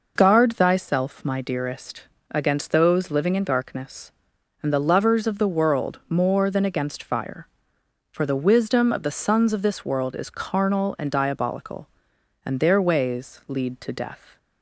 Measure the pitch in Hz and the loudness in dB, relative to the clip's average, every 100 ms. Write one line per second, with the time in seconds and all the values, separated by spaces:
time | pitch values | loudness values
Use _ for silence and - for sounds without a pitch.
0 | _ - 190 220 240 - 180 185 - 139 | _ 4 6 6 4 4 2 2 0 -4
1 | 131 - 139 131 131 127 127 127 - - | -4 -6 -6 -4 -4 -4 -4 -8 -14 -20
2 | - _ _ 151 143 143 - 160 170 180 | -20 _ _ -2 0 -2 0 4 4 2
3 | 180 147 165 190 190 131 - 131 135 - | 0 -2 0 -2 0 -2 -2 -10 -10 -16
4 | - _ _ _ _ _ 151 143 147 180 | -20 _ _ _ _ _ -2 0 4 4
5 | 220 226 214 208 202 160 160 139 - - | 4 0 -2 -2 -2 2 2 0 -2 -10
6 | _ 165 185 196 196 196 196 170 147 - | _ 0 2 2 0 0 -2 -2 -6 -8
7 | - 120 - 170 - _ _ _ _ _ | -6 -6 -6 -14 -20 _ _ _ _ _
8 | _ - 143 139 165 233 220 240 240 233 | _ -6 -2 0 4 4 4 2 2 0
9 | 147 - - 220 226 208 208 - - 135 | -4 -4 0 2 2 0 -2 -4 -4 -2
10 | 131 131 135 - - 190 196 196 196 - | -2 -6 -10 -10 -4 0 0 0 -2 -4
11 | 143 139 139 139 123 - - - - _ | -2 0 -2 -2 -4 -4 -10 -14 -14 _
12 | _ _ _ _ - 131 160 196 180 160 | _ _ _ _ -6 0 2 4 2 0
13 | 127 123 131 - - 135 127 127 - - | 0 -4 -8 -20 -8 -4 -4 -6 -8 -6
14 | - - - _ _ _ | -8 -10 -20 _ _ _